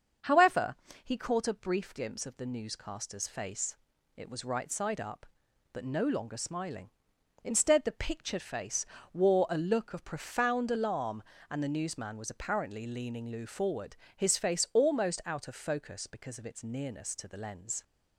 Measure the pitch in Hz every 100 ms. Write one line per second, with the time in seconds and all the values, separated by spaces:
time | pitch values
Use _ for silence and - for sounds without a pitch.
0 | _ _ - 294 359 165 107 - - -
1 | - 254 - 233 226 202 185 185 - -
2 | 110 - 135 - 127 120 107 - - 101
3 | - 101 - - 98 98 - - _ _
4 | _ - - 123 123 123 - - 208 220
5 | 107 - - _ _ _ _ - 131 147
6 | 269 180 117 - - 170 185 107 95 _
7 | _ _ _ _ - 226 - 302 233 -
8 | - 320 - - - 120 101 - - -
9 | - 170 190 185 180 165 175 226 - 175
10 | - 156 - - 240 247 240 226 220 170
11 | 117 110 - - - 147 143 151 160 -
12 | 107 110 113 - - 208 131 107 117 120
13 | 123 117 117 117 113 - 196 131 101 -
14 | - - 196 - 185 175 - 226 294 277
15 | 190 165 175 151 - - - 147 - 104
16 | - - - 120 110 - 113 127 139 104
17 | - - - 98 107 95 104 - - _
18 | _